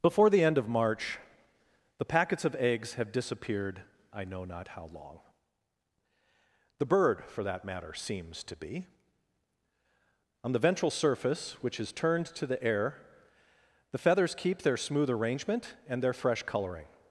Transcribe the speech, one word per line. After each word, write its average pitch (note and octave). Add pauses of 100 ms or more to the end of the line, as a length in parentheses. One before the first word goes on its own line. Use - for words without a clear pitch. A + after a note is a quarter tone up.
Before G3+
the F#3+
end D#3+
of A2+
March, A2+ (800)
the C3
packets E3
of D3+
eggs A#2+
have G#2+
disappeared, G2+ (280)
I G2+
know F#2
not F2+
how E2
long. D2+ (1600)
The C#3
bird, D#3+
for -
that F#2+
matter, F2+
seems E2+
to -
be. A#2+ (1600)
On B2
the A#2+
ventral E3+
surface, -
which -
is A2
turned E3
to -
the B2+
air, A2+ (920)
the C3+
feathers F3+
keep -
their B2+
smooth C#3+
arrangement B2 (120)
and B2
their B2+
fresh B2
coloring. F2+ (240)